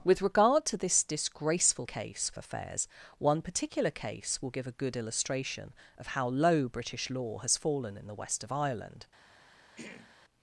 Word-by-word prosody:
With 185 +1 +5
regard 215 +10 +6
to 215 - 0
this 185 -2 +5
disgraceful 155 +2 +2
case - - -4
of - - -16
affairs - - -5 0.3
one 150 +2 +3
particular 185 - -1
case - - -4
will 135 - -5
give 130 +1 -7
a - - -7
good 125 0 -5
illustration 125 +4 -3 0.3
of - - -15
how 130 -2 -1
low 145 +1 +4
British 120 +2 -6
law 125 -4 -5
has 125 -2 +4
fallen 135 -10 -3
in 105 - -15
the 105 - -11
west 105 - -3
of 110 - -13
Ireland. 135 -6 -4
135 Hz, 160 wpm, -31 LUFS, 125-165 Hz, 0.3 s, regard